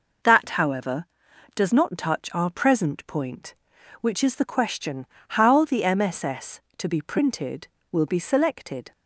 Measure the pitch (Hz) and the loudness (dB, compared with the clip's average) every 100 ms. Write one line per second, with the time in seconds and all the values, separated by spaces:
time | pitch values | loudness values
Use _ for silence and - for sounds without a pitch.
0 | _ _ 240 226 - - 156 131 131 135 | _ _ 6 6 4 -2 0 -2 -4 -6
1 | - _ _ - - - 190 240 339 180 | -6 _ _ -20 -14 -2 2 2 2 -2
2 | 160 156 - 175 175 - 269 262 160 143 | -4 -4 -4 -4 -4 0 2 2 0 -4
3 | - 156 127 - - _ _ _ - - | -6 -6 -6 -10 -18 _ _ _ -20 -4
4 | 233 202 269 - 262 - 220 - - 135 | -4 0 -2 0 -2 0 -2 -4 -8 -8
5 | 127 _ _ - 220 277 311 240 185 190 | -12 _ _ 2 4 6 4 0 2 2
6 | 208 - 147 127 - - _ - 175 160 | 0 -2 -6 -6 -12 -20 _ -8 -4 -4
7 | - - 285 - 131 135 - _ _ 170 | -2 0 0 -2 -8 -10 -16 _ _ -2
8 | 156 175 - 269 320 - - 131 - _ | 0 -2 0 0 0 -2 -12 -12 -12 _